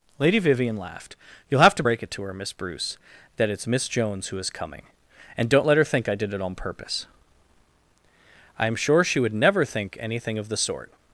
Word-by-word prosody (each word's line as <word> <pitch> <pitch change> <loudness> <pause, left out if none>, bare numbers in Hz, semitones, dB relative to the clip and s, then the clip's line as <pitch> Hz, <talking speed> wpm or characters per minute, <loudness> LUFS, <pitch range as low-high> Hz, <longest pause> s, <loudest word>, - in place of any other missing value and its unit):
Lady 165 +10 +5
Vivian 130 - +1
laughed. 90 -4 -13 0.3
"You'll - - +3
have - - +10
to - - -2
break 115 -1 +1
it - - -10
to 100 - -7
her, 95 -1 -9
Miss 95 +1 -8
Bruce, - - -6 0.4
that 110 - +2
it's 100 +1 -6
Miss 125 +3 0
Jones 105 -6 -3
who 95 - -8
is 95 - -3
coming. - - -11 0.5
And 115 0 -1
don't 140 +4 +5
let 150 -1 +5
her 155 - +6
think 130 -7 -1
I 100 - +1
did 105 0 -5
it 100 - -5
on 95 0 -5
purpose!" - - -7 1.5
"I 110 - 0
am 115 0 -2
sure 160 +10 +4
she 155 - +1
would 115 -4 0
never 190 - +4
think 105 -6 -7
anything 115 -1 -5
of 105 +1 -8
the 105 - -5
sort." - - -3
115 Hz, 215 wpm, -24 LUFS, 100-135 Hz, 1.5 s, have